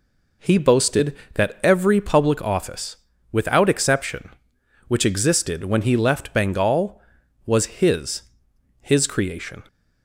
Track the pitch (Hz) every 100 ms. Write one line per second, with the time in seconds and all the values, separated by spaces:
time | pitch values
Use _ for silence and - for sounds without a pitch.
0 | _ _ _ _ - 185 135 123 - -
1 | 147 - - - 104 - 165 185 190 202
2 | 202 151 147 147 110 95 - - - -
3 | _ _ _ 110 - 156 196 - - 135
4 | - - - - _ _ _ _ _ 117
5 | 113 95 131 170 - 80 95 113 110 120
6 | 117 147 - 110 98 92 101 143 202 -
7 | _ _ _ _ - 113 - - 180 82
8 | 67 - _ _ _ _ _ _ - 143
9 | 143 - 95 85 - - - _ _ _